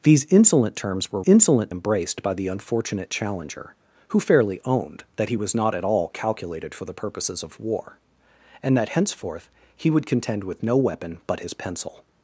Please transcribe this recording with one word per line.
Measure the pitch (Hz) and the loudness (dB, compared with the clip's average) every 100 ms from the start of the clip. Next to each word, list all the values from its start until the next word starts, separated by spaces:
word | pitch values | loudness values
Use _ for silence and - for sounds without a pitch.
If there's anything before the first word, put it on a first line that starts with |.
These | - 151 139 | 6 6 6
insolent | 190 226 156 110 | 6 6 4 0
terms | - 104 95 - | -4 -6 -4 -4
were | 101 95 | -2 6
insolent | 214 - 127 104 | 6 8 4 0
embraced | 90 101 104 85 - | -6 -2 0 -2 -6
by | 101 | -4
the | 95 92 | -4 -4
unfortunate | 95 - 117 - 101 90 | -6 -4 -4 -4 -6 -6
challenger, | - 104 95 73 - - _ _ _ _ | -6 -6 -6 -10 -14 -18 _ _ _ _
who | 214 | -2
fairly | - 160 104 92 | 4 4 4 -2
owned, | 127 127 73 - - - | -2 -2 -2 -14 -14 -4
that | 107 | -2
he | |
was | 117 104 | -2 -2
not | 113 110 | -2 -2
at | 87 | -2
all | 95 107 85 | 0 0 -2
calculated | - 110 110 87 80 78 | -4 -4 -4 -8 -10 -10
for | - | -12
the | 90 | -12
purposes | 90 104 92 - 90 | -8 -10 -8 -8 -8
of | 80 - | -12 -10
war, | 110 107 - - _ _ _ _ _ - | -6 -6 -6 -20 _ _ _ _ _ -8
and | 135 131 | 0 0
that | 107 | 2
henceforth | 160 202 - 95 80 _ _ _ | 0 -2 -4 -10 -10 _ _ _
he | _ 165 | _ 0
would | 156 | 2
contend | - 123 - 104 | 0 -2 -2 -6
with | 95 82 | -8 -6
no | 113 131 | 0 2
weapon | 120 80 82 85 | 0 -2 -10 -12
but | - 90 | -6 -6
his | 87 | -6
pencil. | - 95 87 - - _ _ | -10 -10 -10 -12 -16 _ _